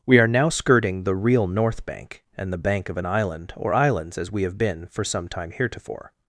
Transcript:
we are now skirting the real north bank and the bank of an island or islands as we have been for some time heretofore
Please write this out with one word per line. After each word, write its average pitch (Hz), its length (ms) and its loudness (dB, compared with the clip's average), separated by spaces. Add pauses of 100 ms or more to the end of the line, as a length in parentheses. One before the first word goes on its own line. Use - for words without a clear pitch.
we 127 140 8
are 113 80 6
now 127 220 2
skirting 104 540 2
the 95 120 0
real 110 320 2
north 110 380 -2
bank - 380 -14 (120)
and 95 160 -8
the 92 60 -4
bank 98 320 -2
of 90 80 -6
an 87 80 -4
island 90 520 -4
or - 180 -2
islands 104 420 0
as 92 160 -6
we 101 120 -2
have 92 120 -4
been 90 300 -2
for - 180 -6
some 87 240 -4
time 85 220 -8
heretofore - 640 -6 (160)